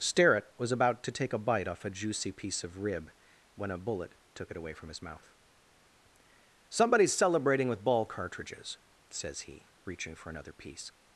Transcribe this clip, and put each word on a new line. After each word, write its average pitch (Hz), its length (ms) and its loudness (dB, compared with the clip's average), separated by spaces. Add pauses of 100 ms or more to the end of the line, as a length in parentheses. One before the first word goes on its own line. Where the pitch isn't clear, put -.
Sterrett 151 440 6 (120)
was 120 140 0
about 123 320 4
to - 80 -4
take 127 200 -2
a 120 60 -2
bite 107 300 2
off 90 180 -6
a 101 60 -2
juicy 101 400 -4
piece - 320 -6
of 87 160 -12
rib 90 320 -4 (420)
when 101 160 -4
a 92 80 -2
bullet 92 380 -4 (180)
took - 180 -12
it 85 60 -12
away 82 180 -8
from 80 140 -14
his 78 140 -14
mouth. 80 320 -14 (1400)
"'Somebody's 226 420 6
celebrating 139 560 4
with 110 160 -2
ball 113 220 4
cartridges,' - 720 -10 (320)
says - 320 -10
he, - 260 -16 (200)
reaching 87 280 -10
for - 160 -14
another 78 240 -12
piece. - 380 -14 (240)